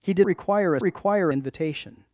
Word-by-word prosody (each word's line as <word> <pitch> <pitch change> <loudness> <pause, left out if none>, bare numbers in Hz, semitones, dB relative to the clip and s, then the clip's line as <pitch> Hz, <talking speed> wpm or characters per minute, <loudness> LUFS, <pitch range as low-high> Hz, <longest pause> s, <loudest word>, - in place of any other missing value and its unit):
He 195 - -1
did 200 +1 +5
require 195 -2 +1
a 135 - -1
require 195 -1 +1
invitation. 145 +2 -5
180 Hz, 170 wpm, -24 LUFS, 150-200 Hz, -, did